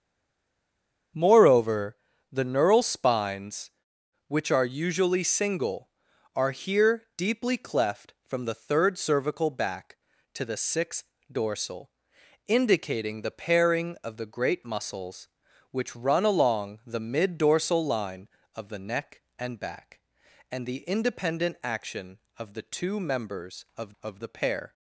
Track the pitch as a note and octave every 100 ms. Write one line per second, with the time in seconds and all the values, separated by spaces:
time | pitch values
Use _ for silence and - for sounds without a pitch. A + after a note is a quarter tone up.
0 | _ _ _ _ _ _ _ _ _ _
1 | _ D#3 F3 A3+ E3+ B2 A2+ G#2+ G#2 -
2 | _ _ _ C#3 B2+ C3 E3+ A3 - -
3 | B2+ A#2 G2+ G2 G2+ - - _ _ _
4 | _ _ _ D3 - C#3 B2+ C3+ F3 E3
5 | F3+ F#3 E3+ - G3+ F#3 A#2 F#2 - _
6 | _ _ _ - C3+ C3 F#3+ G3+ G#3+ A3+
7 | _ - F#3 A3+ B3 B3 - C#3 G#2+ G#2
8 | - _ _ B2+ A#2 A2 _ D3 F#3+ F3+
9 | - C#3+ C#3 - D#3+ B2 G#2 F#2 - -
10 | _ _ _ - A2+ G#2+ - D#3+ E3+ -
11 | _ _ _ B2+ A2 G#2 - F#2 - _
12 | _ _ - _ - A#3 B3 F#3 - A#2
13 | G#2+ G#2+ G#2+ - - E3+ E3+ E3 E3+ E3+
14 | A#2 A2 G#2+ A#2+ B2+ A#2+ A#2+ G#2+ - G2+
15 | F#2 - - _ _ _ _ C3 B2 A#2+
16 | B2 D#3 G#3+ F#3+ B2+ A2 G2+ G#2+ A#2+ A2+
17 | A2+ C3+ F#3+ E3 D3+ D#3 - E3 D#3 A2
18 | G2 F#2+ G2+ _ _ - G#2 G#2 G2 B2
19 | - - _ - B2 A#2 F2+ - _ -
20 | _ _ _ _ _ C3 B2 C3 E3+ G#3
21 | A#3 - F3+ E3 F3 - B2 A2 - G#2+
22 | F#2 F#2+ _ - G#2+ G#2+ - - F3 G#3
23 | E3+ C3 G#2+ G2 F2+ - - - G#2+ G#2
24 | G#2+ F#2+ A2+ - C3+ G2 - _ _